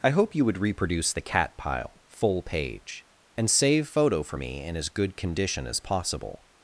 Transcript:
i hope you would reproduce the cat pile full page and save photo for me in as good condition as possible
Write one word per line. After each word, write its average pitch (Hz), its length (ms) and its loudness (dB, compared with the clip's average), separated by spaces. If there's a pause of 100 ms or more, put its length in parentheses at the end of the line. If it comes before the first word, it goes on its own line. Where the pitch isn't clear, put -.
i 131 60 6
hope 196 240 4
you 147 120 4
would 104 120 2
reproduce 90 560 0
the - 80 -2
cat - 380 0
pile 65 500 -6
full 95 340 0
page 65 640 -6 (320)
and 113 140 0
save 147 360 4
photo 139 400 2
for - 140 -8
me 69 300 -8
in 82 100 -6
as 80 140 -4
good 98 280 -2
condition 87 500 -2
as 58 120 -4
possible - 640 -6 (200)